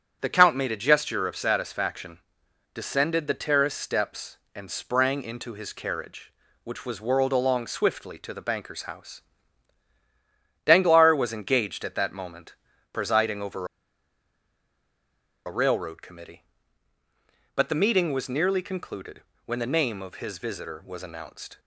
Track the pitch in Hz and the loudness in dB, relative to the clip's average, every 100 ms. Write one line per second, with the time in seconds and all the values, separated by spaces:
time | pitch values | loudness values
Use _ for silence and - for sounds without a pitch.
0 | _ _ 131 - 180 131 131 107 113 147 | _ _ 0 8 8 8 -2 0 6 6
1 | - 107 92 - 117 104 90 - 95 - | 4 -2 -2 -2 0 0 0 -2 -4 -4
2 | 85 85 _ _ _ _ _ - - 139 | -14 -16 _ _ _ _ _ -10 -2 0
3 | 151 165 147 - - 143 143 - - 110 | 2 0 -2 -4 2 2 2 -2 -2 -2
4 | 104 - - - _ 104 95 - - 123 | -2 -6 -14 -18 _ -14 -10 -10 0 2
5 | 131 139 113 120 123 104 104 - 104 82 | 2 0 -6 -8 -10 -10 -10 -6 -4 -4
6 | 82 - - _ _ _ - 113 123 104 | -6 -14 -20 _ _ _ -10 -8 -6 -4
7 | 110 131 135 131 131 127 117 - 202 - | 0 2 4 2 2 0 -2 0 0 0
8 | 92 82 - 101 95 110 - 85 - 90 | -12 -12 -10 -6 -4 -4 -6 -12 -12 -12
9 | - - _ _ _ _ _ _ _ _ | -16 -20 _ _ _ _ _ _ _ _
10 | _ _ _ _ _ _ - 175 180 160 | _ _ _ _ _ _ 6 6 8 8
11 | 160 151 117 110 95 131 104 - 98 104 | 8 6 0 -2 0 0 0 -6 -6 -4
12 | 98 95 90 85 82 - _ _ _ - | -4 -4 -10 -10 -18 -20 _ _ _ -6
13 | 101 110 110 104 101 95 92 _ _ _ | 2 2 2 -2 -6 -4 -8 _ _ _
14 | _ _ _ _ _ _ _ _ _ _ | _ _ _ _ _ _ _ _ _ _
15 | _ _ _ _ 90 95 135 110 85 80 | _ _ _ _ -8 0 2 2 -2 -10
16 | - 87 87 - _ _ _ _ _ _ | -16 -16 -16 -18 _ _ _ _ _ _
17 | _ _ _ _ _ - 135 147 214 196 | _ _ _ _ _ -2 0 2 2 2
18 | 175 135 123 131 185 196 180 185 - 101 | 0 -2 -2 -2 0 -2 -4 -8 -8 -10
19 | 92 - _ _ - 120 120 160 131 101 | -10 -16 _ _ -8 -4 0 0 0 -4
20 | 95 - 113 87 117 87 82 80 92 90 | -10 -8 -8 -6 -8 -6 -8 -10 -10 -10
21 | 90 82 78 - - - | -8 -10 -12 -14 -16 -16